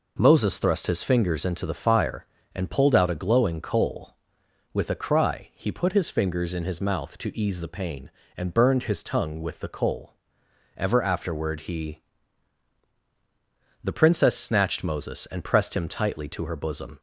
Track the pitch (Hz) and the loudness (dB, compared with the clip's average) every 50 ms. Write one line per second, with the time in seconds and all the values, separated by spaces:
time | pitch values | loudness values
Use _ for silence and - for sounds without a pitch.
0 | _ _ _ - 104 135 165 139 107 98 - - - 92 80 - - - 87 - | _ _ _ 4 6 8 8 8 4 0 0 2 2 2 2 2 0 -2 -2 -2
1 | - - 131 120 104 90 82 76 - 92 87 - - 80 85 - - 113 113 110 | 2 2 2 2 4 2 0 0 0 -2 -2 -2 -4 -4 -6 -2 2 2 4 4
2 | 82 65 - - - _ _ _ _ _ _ - 92 - - - 139 143 123 101 | 2 0 -4 -8 -14 _ _ _ _ _ _ -6 -6 -2 0 2 4 6 6 4
3 | 90 85 85 80 - 95 113 127 117 87 82 80 - - - 113 98 73 - - | 4 4 0 -2 0 2 2 4 2 2 -2 -4 -6 -2 0 0 0 0 -2 -8
4 | - - _ _ _ _ _ _ _ _ _ _ _ _ _ 101 92 - 92 - | -14 -16 _ _ _ _ _ _ _ _ _ _ _ _ _ -2 -2 -2 -4 -6
5 | - - 147 160 139 85 71 - - - _ _ - 107 - - - 180 180 208 | -2 0 2 2 2 0 -2 -6 -12 -20 _ _ -6 -6 -4 -2 -2 2 2 2
6 | 175 - - 123 101 92 82 87 87 85 90 90 82 90 87 82 98 98 98 82 | 0 2 0 0 0 2 0 -2 -2 -2 -2 -4 -2 -4 -4 -2 -2 -2 -2 -2
7 | 67 - - - - - - - 104 101 95 87 85 80 - - 95 85 73 67 | -4 -8 -10 -8 -8 -6 -4 -2 -2 -2 -2 -4 -6 -8 -6 -6 -6 -4 -6 -8
8 | 69 80 _ _ _ _ _ - 92 90 - 113 120 131 135 127 - - 101 - | -10 -16 _ _ _ _ _ -6 -4 0 4 4 4 4 4 2 0 -2 -4 -4
9 | - - - 123 87 78 78 80 80 80 - - - - - - 123 98 65 58 | -4 -4 -2 -2 -2 -2 -4 -4 -6 -6 -6 -6 -10 -10 -4 -2 -2 -2 -2 -4
10 | - - _ _ _ _ _ _ _ _ _ _ _ _ _ - 92 95 110 123 | -10 -18 _ _ _ _ _ _ _ _ _ _ _ _ _ -4 -2 2 2 2
11 | 90 98 92 82 - 90 82 76 78 78 78 76 - - 87 80 78 78 78 _ | 2 2 -2 -2 -2 -4 -4 -2 -2 -4 -4 -4 -6 -6 -4 -4 -4 -6 -8 _
12 | _ _ _ _ _ _ _ _ _ _ _ _ _ _ _ _ _ _ _ _ | _ _ _ _ _ _ _ _ _ _ _ _ _ _ _ _ _ _ _ _
13 | _ _ _ _ _ _ _ _ _ _ _ _ _ _ _ _ - 98 90 - | _ _ _ _ _ _ _ _ _ _ _ _ _ _ _ _ -6 -4 2 4
14 | 151 160 175 - 151 127 - - - - 117 104 98 90 - - - 85 78 76 | 4 4 6 6 4 2 4 2 -2 0 2 2 2 0 -2 -4 -2 -2 -2 -2
15 | - 67 73 - - - - 92 - - - 110 101 - - 95 85 82 - - | -4 -6 -8 -8 -8 -6 -8 -8 -2 2 2 2 2 2 -2 -2 -2 -2 -2 -2
16 | 107 104 - - 76 73 - - 85 80 85 73 76 80 76 - 69 60 57 - | -2 -2 -2 -4 -8 -8 -6 -6 -4 -6 -4 -4 -4 -4 -4 -6 -8 -10 -12 -16